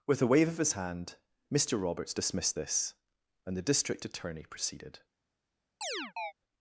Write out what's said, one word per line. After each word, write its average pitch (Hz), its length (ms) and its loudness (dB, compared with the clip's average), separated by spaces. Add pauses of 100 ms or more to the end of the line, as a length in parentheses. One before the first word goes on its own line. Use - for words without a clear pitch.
With 139 140 4
a 123 60 6
wave 151 200 8
of 165 100 -4
his - 160 2
hand, 87 440 -6 (340)
Mister 139 260 2
Roberts 87 380 -2
dismissed - 420 -2
this, - 400 -2 (520)
and 92 100 -4
the 92 80 -4
District 139 420 0
Attorney 80 380 -8
proceeded. - 560 -10 (1600)